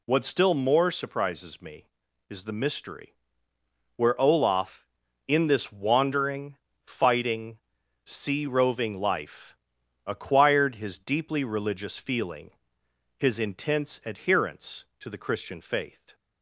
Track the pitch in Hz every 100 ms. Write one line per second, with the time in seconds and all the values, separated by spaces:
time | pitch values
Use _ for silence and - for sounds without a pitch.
0 | - 131 - - 190 151 131 151 175 -
1 | 120 117 95 85 87 - 80 76 _ _
2 | _ _ _ 98 107 107 139 - - 78
3 | - _ _ _ _ _ _ _ _ -
4 | 120 120 139 165 117 92 95 - _ _
5 | _ _ - 156 160 135 - 101 101 123
6 | 139 139 139 139 143 139 _ _ - -
7 | 127 123 120 113 113 113 _ _ _ _
8 | - - - 143 147 127 127 120 113 98
9 | 101 85 76 - - _ _ _ _ _
10 | - 101 - 135 147 143 139 113 107 90
11 | - 147 151 151 127 107 104 95 98 -
12 | - 123 95 76 85 _ _ _ _ _
13 | _ _ 135 110 107 92 - 151 143 -
14 | 117 104 - 185 95 71 - - _ _
15 | - 101 - 113 - 85 - 110 78 _
16 | _ _ _ _